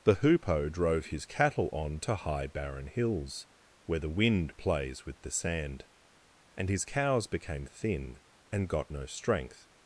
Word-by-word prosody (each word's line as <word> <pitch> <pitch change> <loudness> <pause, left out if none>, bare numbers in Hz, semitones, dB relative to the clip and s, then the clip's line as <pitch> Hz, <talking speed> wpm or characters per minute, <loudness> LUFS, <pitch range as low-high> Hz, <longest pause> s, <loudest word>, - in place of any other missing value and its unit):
The 110 - +8
hoopoe 140 - +5
drove 80 -1 +2
his - - -6
cattle - - +3
on 75 +1 -4
to 120 +6 +1
high 75 -7 -3
barren 70 -1 -7
hills, 95 - -1 0.4
where 80 -1 -1
the 80 0 -4
wind 100 -9 +4
plays 65 -2 -1
with - - -11
the - - -11
sand, 75 -5 -1 0.7
and 95 +1 -2
his 100 -2 +2
cows 140 -5 +2
became 70 -1 -5
thin, 70 - -4 0.3
and 100 -4 -1
got - - -2
no 70 -3 -7
strength. - - -2
80 Hz, 160 wpm, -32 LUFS, 70-100 Hz, 0.7 s, The